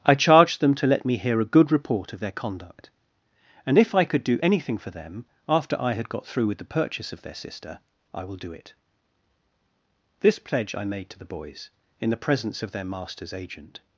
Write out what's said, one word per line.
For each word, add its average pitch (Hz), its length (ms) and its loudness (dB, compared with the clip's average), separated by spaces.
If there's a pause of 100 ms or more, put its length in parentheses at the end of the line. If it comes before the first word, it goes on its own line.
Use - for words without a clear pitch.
I 139 120 6
charged 160 460 6
them 139 140 4
to 139 120 0
let 135 180 2
me 123 120 0
hear 113 220 0
a 110 120 -2
good 156 200 6
report 131 400 -2
of 101 80 -14
their 101 120 -6
conduct; 90 580 -12 (760)
and 135 100 6
if 226 160 6
I 190 100 6
could 147 200 0
do 120 180 2
anything 165 360 2
for - 140 -10
them, 87 340 -12 (240)
after 151 300 0
I 127 140 -2
had 113 140 -4
got - 180 -8
through 117 220 -2
with 101 120 -2
the - 140 -16
purchase - 380 -6
of - 120 -14
their 80 120 -14
sister, - 440 -14 (360)
I 95 80 -8
will 95 140 -12
do 90 160 -12
it. - 220 -20 (1500)
This - 180 4
pledge 120 340 -4
I 104 120 -8
made 98 240 -8
to - 100 -20
the 92 60 -14
boys, 78 440 -12 (300)
in 113 120 0
the 113 120 -4
presence 127 400 -2
of 101 80 -8
their 98 140 -8
master's 92 480 -10
agent. 92 480 -14 (160)